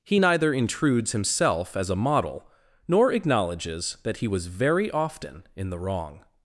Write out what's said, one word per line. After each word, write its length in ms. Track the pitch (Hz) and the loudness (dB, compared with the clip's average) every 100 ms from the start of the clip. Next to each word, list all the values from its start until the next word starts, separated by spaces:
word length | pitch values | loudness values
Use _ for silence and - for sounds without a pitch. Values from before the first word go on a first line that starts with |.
He 160 | - 202 | 2 4
neither 360 | 180 170 156 | 6 4 2
intrudes 600 | 135 113 - 151 120 113 | 2 0 2 2 2 0
himself 640 | 110 98 - 165 85 90 | -2 -2 0 0 0 -2
as 140 | 98 92 | -4 -2
a 60 | |
model, 520 | 92 127 143 80 - - _ _ _ - | 0 2 2 0 -8 -16 _ _ _ 0
nor 240 | 180 262 | 2 4
acknowledges 880 | 233 165 120 87 85 87 82 - - | 2 2 2 2 -4 -6 -6 -8 -6
that 140 | 113 107 | -6 -4
he 120 | 117 | -2
was 200 | 95 87 | -2 -4
very 440 | 90 135 175 208 | -2 0 0 0
often 520 | 151 156 - - 69 - - | -2 -4 -6 -14 -14 -18 -8
in 140 | 95 | -6
the 100 | 87 | -4
wrong. 460 | 92 95 80 71 _ _ | -4 -4 -6 -12 _ _